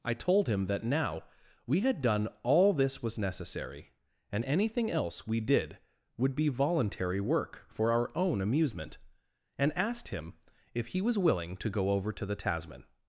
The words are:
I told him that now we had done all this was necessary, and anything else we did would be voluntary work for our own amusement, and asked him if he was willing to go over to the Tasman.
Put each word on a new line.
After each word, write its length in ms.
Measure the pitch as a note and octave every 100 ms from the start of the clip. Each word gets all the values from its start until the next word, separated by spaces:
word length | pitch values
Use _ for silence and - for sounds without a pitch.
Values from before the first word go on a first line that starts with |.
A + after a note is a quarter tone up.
I 100 | A#2+
told 340 | A#2 - G3 D#3
him 180 | G2 F#2+
that 160 | G2+
now 400 | A2+ D3+ A2+ D#2+ - - - _ -
we 160 | E3
had 200 | B3+ G3
done 260 | B2 G#2+ G#2 -
all 320 | A#2+ D3+ G3+
this 280 | D#3 C3+ -
was 160 | A2+ -
necessary, 720 | F#2+ - F2 E2 C2 C#2+ - _ _ _ _
and 120 | G#2 B2+
anything 440 | D#3 A3 A#3+ A3+
else 380 | D#3+ F2 - -
we 120 | A2+
did 380 | A2 C3 D2+ - _ _ _ -
would 180 | C3+ C3+
be 120 | D#3
voluntary 720 | B2 C#3+ E3+ G#2+ - F2+ F#2+
work 460 | G2+ C3+ - - -
for 220 | - A2+
our 180 | A#2 A#2+ -
own 260 | F#3 A2
amusement, 560 | G2 C#3 D3+ G2+ D2+ - - _ _ _ _ -
and 140 | C#3+ F3+
asked 340 | G#3 A#3 -
him 260 | E2+ D#2+ - _ _ _
if 140 | A#2+ A#2
he 140 | F#3
was 160 | G#3 G#3+
willing 380 | F3 F#2 E2+ F#2
to 120 | A2
go 200 | G2 F#2+
over 200 | G2+ G2+
to 140 | - G2
the 100 | G#2
Tasman. 500 | G2+ E2 E2 C2 - _